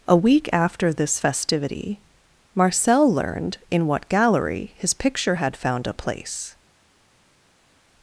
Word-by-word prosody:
A 180 - +7
week 255 - +4
after 170 0 +1
this 150 -1 0
festivity 160 +8 -2 0.5
Marcel 215 +9 +4
learned 190 - -4
in 170 -1 +1
what 145 -2 -2
gallery 220 +1 +1
his 185 -4 +1
picture 235 -9 -1
had 135 -6 -3
found 125 -1 -3
a - - -5
place. - - -8
180 Hz, 120 wpm, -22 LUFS, 160-220 Hz, 0.5 s, A